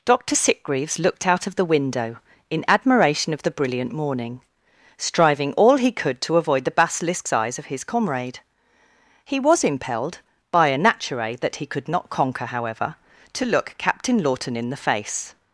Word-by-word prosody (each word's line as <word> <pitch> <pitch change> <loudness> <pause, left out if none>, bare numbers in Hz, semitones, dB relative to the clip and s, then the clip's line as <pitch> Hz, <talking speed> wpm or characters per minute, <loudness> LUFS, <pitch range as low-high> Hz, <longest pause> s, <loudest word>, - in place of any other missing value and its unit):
Doctor 250 +4 +2
Sitgreaves 145 - +1
looked 185 +1 -1
out 180 +1 +3
of 200 - -7
the 190 - +1
window 130 -7 -1 0.3
in 160 0 -3
admiration 205 - +4
of 145 - -9
the 170 - -1
brilliant 125 -4 -3
morning, 125 -5 -5 0.6
striving 145 -4 +2
all 245 +7 +7
he 255 -2 +2
could 135 - -3
to 165 +1 +2
avoid 150 -6 +1
the - - -2
basilisk's 170 +1 +1
eyes 115 +4 0
of 155 - -12
his 135 -3 -7
comrade. 130 - -3 0.9
He 275 -1 -2
was 325 +5 +5
impelled, - - -3 0.3
by 165 -3 +6
a 135 -1 +1
naturae 125 - +1
that - - -2
he 150 - -8
could 140 +2 -7
not 180 +2 -2
conquer, 130 -2 -2
however, 115 -2 -5 0.4
to - - -2
look - - 0
Captain 240 -5 0
Lawton 130 -2 -2
in 120 +1 -5
the 140 - -8
face. 105 0 -3
150 Hz, 170 wpm, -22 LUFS, 125-180 Hz, 0.9 s, all